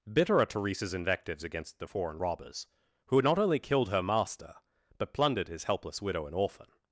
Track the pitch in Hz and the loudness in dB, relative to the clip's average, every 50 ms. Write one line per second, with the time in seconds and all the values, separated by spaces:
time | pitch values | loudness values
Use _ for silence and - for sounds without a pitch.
0 | _ 107 107 147 170 - 208 160 113 - - 107 101 101 95 - 107 92 92 92 | _ 0 2 2 4 6 6 4 4 4 2 -2 0 0 -2 -2 -4 -4 -4 -2
1 | 87 92 92 - _ - 82 76 85 80 82 82 80 - - _ 87 - - 101 | 2 0 0 0 _ -8 -8 -6 -8 -8 -8 -8 -8 -10 -12 _ -14 -6 -4 -4
2 | 90 80 78 80 90 87 85 - 123 - - - - _ _ _ _ _ _ _ | -4 -4 -4 -4 -4 -4 -4 -4 -8 -14 -14 -14 -14 _ _ _ _ _ _ _
3 | _ _ 131 135 127 139 165 190 214 196 160 135 - - 139 139 123 92 101 92 | _ _ 2 4 4 4 4 4 2 2 2 0 0 0 2 2 2 2 0 0
4 | 92 95 107 110 101 - - - - - - - _ _ _ _ _ _ _ _ | 0 2 2 2 0 0 -6 -14 -16 -20 -20 -20 _ _ _ _ _ _ _ _
5 | 104 - - - 143 147 127 101 85 82 85 80 - - 101 92 - - - - | -8 -6 0 0 2 2 2 0 -2 -4 -8 -8 -2 -2 -2 -2 -4 -10 -10 -6
6 | 101 98 87 82 76 71 80 92 101 92 - - - _ _ _ _ _ | -4 -4 -2 -4 -4 -4 -2 -2 -2 -2 -2 -10 -20 _ _ _ _ _